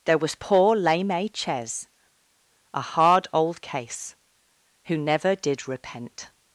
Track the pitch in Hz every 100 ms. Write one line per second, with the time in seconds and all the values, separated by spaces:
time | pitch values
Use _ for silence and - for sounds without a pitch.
0 | - 160 156 - - 190 196 220 170 165
1 | 196 175 214 - - 135 113 - - _
2 | _ _ _ _ _ _ _ - - -
3 | 165 185 - 160 160 170 - 139 117 -
4 | - _ _ _ _ _ _ _ - 160
5 | 147 151 185 196 147 135 - 131 - 123
6 | 120 - - _ _